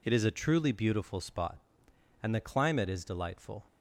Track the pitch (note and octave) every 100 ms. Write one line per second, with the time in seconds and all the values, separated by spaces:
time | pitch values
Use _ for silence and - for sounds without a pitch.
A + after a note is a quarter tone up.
0 | - A#2 G#2+ - - E3 D3+ G#2 A2 G#2+
1 | - F#2+ - - E2+ - _ _ - _
2 | _ _ A2+ A2 - C3+ D3 D3 F#2+ F#2
3 | - F2 F2 F2 - G2+ - _